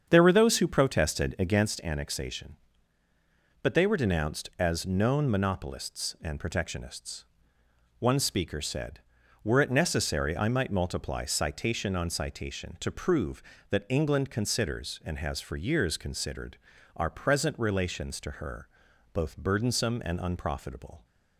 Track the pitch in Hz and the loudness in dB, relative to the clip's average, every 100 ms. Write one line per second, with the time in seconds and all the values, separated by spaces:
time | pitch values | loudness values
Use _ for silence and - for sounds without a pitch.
0 | _ 170 175 190 226 226 165 - 135 - | _ 8 10 8 6 4 2 4 4 4
1 | 76 - 69 73 90 104 107 - 82 73 | 2 2 -2 0 2 4 2 -2 -4 -4
2 | 73 - 64 - 69 71 _ _ _ _ | -4 -6 -6 -8 -14 -20 _ _ _ _
3 | _ _ _ _ _ _ 135 165 196 208 | _ _ _ _ _ _ 2 4 2 2
4 | 110 85 76 - - - 87 85 95 92 | 2 2 0 -4 -12 0 0 0 0 2
5 | 113 143 147 98 98 92 71 67 - - | 2 2 2 2 0 -2 -6 -10 -12 -8
6 | - - 80 71 85 92 - 67 62 - | -8 -6 -8 -6 -4 -4 -4 -8 -10 -14
7 | - - - _ _ _ _ _ _ _ | -14 -16 -18 _ _ _ _ _ _ _
8 | 117 139 - 101 82 76 - - 60 - | 2 2 0 -2 -4 -6 -6 -6 -8 -12
9 | _ _ _ _ 104 127 147 127 170 123 | _ _ _ _ 2 4 4 2 2 0
10 | - 76 69 82 107 127 131 98 90 82 | 0 0 0 0 0 0 0 0 0 -2
11 | - 64 62 - 76 - 117 117 104 92 | -4 -6 -4 -2 -2 -2 -4 -2 -2 -2
12 | 85 - 71 - 69 - - - - - | -2 -4 -6 -6 -10 -10 -12 -6 -6 -4
13 | - 170 76 65 - - _ 101 - 131 | 0 2 0 -6 -16 -20 _ -4 0 0
14 | 151 143 135 - 101 - 92 58 - - | 2 0 0 -2 -2 -2 -2 -4 -10 -12
15 | - 73 73 67 - 73 98 165 92 - | -8 -6 -4 -6 -8 -6 -2 0 0 -2
16 | - - 76 65 60 - _ - - - | -6 -6 -8 -8 -12 -16 _ -20 -20 -4
17 | 80 - - 139 156 120 110 98 90 - | -4 -2 2 2 2 0 0 0 -2 -4
18 | 71 - - - 76 57 - _ _ _ | -8 -8 -10 -10 -10 -10 -16 _ _ _
19 | _ - 80 - 85 104 123 - 117 117 | _ -4 -4 -2 0 2 2 2 0 -2
20 | - 87 90 87 - 71 - 65 - - | -2 -2 -2 -2 -4 -4 -8 -12 -16 -20
21 | _ _ _ | _ _ _